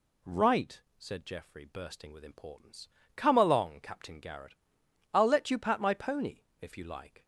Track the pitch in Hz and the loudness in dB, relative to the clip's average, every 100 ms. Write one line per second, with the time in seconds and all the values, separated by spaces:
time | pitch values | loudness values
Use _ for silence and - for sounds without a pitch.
0 | _ _ 98 90 220 233 104 - _ _ | _ _ -6 2 4 4 -2 -14 _ _
1 | - 95 - 87 - - 73 95 85 - | -12 -12 -8 -12 -12 -20 -14 -12 -12 -12
2 | 78 76 76 - 80 71 - - - _ | -16 -16 -18 -16 -16 -16 -20 -20 -20 _
3 | _ - 285 247 190 131 87 73 - - | _ 0 4 6 8 6 2 -8 -14 -14
4 | - 80 85 73 69 _ _ _ _ _ | -14 -14 -12 -12 -14 _ _ _ _ _
5 | _ 185 220 285 - 254 226 - 196 202 | _ 4 4 4 0 -4 -2 0 0 -2
6 | - 285 196 - _ _ - - 85 71 | -4 -4 -4 -8 _ _ -16 -12 -10 -12
7 | 73 - | -14 -20